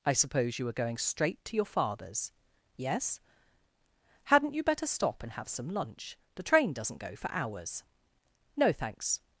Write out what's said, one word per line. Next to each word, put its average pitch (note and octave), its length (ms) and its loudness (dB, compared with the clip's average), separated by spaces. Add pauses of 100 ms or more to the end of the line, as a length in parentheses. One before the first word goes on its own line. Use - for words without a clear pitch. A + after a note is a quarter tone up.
'I C#3+ 80 4
suppose B2+ 460 2
you B2+ 60 -2
were A#2 80 -4
going A#2 240 -2
straight - 480 0
to - 100 -8
your G#3+ 100 4
father's?' G#2 680 -2 (440)
'Yes.' - 460 -2 (1040)
'Hadn't C#4+ 280 6
you D4+ 100 -4
better D#4 220 2
stop - 380 -2
and A2+ 80 -8
have A2+ 160 -8
some B2 220 -6
lunch? F3 480 -6 (180)
The - 80 -10
train D4 300 6
doesn't - 260 -6
go G2 160 -10
for - 160 -6
hours.' G#2+ 520 -6 (760)
'No, C4 160 6
thanks.' - 480 -4 (180)